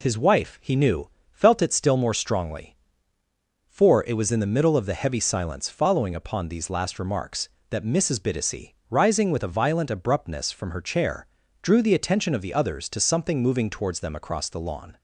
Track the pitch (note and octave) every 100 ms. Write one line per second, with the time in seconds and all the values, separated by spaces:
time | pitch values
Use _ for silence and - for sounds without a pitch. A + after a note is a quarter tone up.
0 | C3+ A2 D3+ F#3+ F2+ - - C3+ C#3 D#2
1 | - _ _ _ G#3 A3+ E3 - D3 C3
2 | A#2+ G2+ - G#2 E2 D2+ - _ _ _
3 | _ _ _ _ _ _ _ - G3 C#3+
4 | - A2 G#2+ A#2 G2+ A#2 D#3+ D3 G2 F2+
5 | C3+ B2 - G2 E2+ C#2 - - D#3+ F3+
6 | G2+ E2+ - G#2 E2+ E2 - F2+ F2+ -
7 | F#2 G2 - - - _ _ A2 A2 D#3+
8 | - A#2+ A2 D#2 - C2 - _ _ B2
9 | G3+ G#3+ G3+ F3 G2+ G2 C3 E3 D#3+ G2+
10 | A#2 C#3 - D2 - - F#2+ E2+ - E3+
11 | B2+ - - _ _ _ - A3+ A3 F3+
12 | - G3 F#3 A#2+ F#2 C3+ A2+ C#2+ - A2
13 | - E3+ D#3+ D3+ B2 B2+ A2 - G2 E2+
14 | E2+ D2+ - D#2+ - E2+ E2+ D2 F2 -